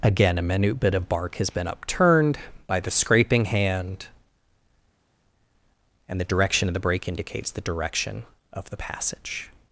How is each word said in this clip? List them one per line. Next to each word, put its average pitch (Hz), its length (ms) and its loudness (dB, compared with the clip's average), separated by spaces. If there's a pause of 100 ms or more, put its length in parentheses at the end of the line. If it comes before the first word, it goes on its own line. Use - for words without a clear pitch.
Again, 95 360 4
a 85 40 -2
minute 98 360 0
bit 95 160 2
of 92 120 -2
bark 87 280 -4
has - 160 -2
been 87 160 -4
upturned 156 720 4 (260)
by 92 140 0
the 98 100 -6
scraping 117 560 4
hand, 95 640 -2 (2000)
and 92 100 -4
the 90 60 -2
direction 95 420 2
of 87 60 0
the 85 60 -2
break 90 280 -2
indicates - 440 -6
the - 100 -10
direction 90 640 -4 (300)
of - 160 -12
the - 80 -12
passage. - 800 -8 (180)